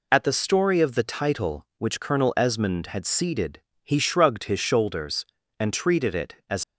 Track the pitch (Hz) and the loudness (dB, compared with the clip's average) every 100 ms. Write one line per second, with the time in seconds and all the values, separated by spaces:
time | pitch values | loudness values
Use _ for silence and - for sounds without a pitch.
0 | _ 135 - 135 - 190 196 180 151 123 | _ 2 4 -4 0 2 2 2 2 0
1 | 113 - 147 143 90 73 _ _ 110 - | -4 -4 -4 -2 -2 -4 _ _ -4 -4
2 | - 143 131 - 123 113 104 87 80 101 | -2 2 2 2 0 0 0 -2 -4 -8
3 | 87 - 175 131 78 - _ _ - 143 | -4 -2 -2 -2 -4 -6 _ _ -2 0
4 | - 180 156 107 - 98 - 120 107 85 | 2 4 4 4 -4 -2 2 2 0 -4
5 | 73 - - _ _ _ 107 - 175 175 | -6 -8 -10 _ _ _ -4 -2 0 0
6 | 120 87 71 - _ 98 - | 0 -2 -6 -12 _ -6 -6